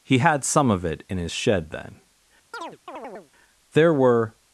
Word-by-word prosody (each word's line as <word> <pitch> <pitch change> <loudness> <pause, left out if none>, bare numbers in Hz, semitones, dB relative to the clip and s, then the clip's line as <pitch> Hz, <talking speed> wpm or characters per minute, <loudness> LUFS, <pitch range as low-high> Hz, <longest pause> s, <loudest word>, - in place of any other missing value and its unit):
He 135 - +2
had 145 +1 +2
some 145 -2 +2
of 95 -3 -2
it 80 -4 -7
in 95 - -7
his 85 -3 -8
shed - - -2
then. - - -15 1.7
There 160 +2 +5
were 120 -5 +2
120 Hz, 145 wpm, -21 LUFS, 95-145 Hz, 1.7 s, There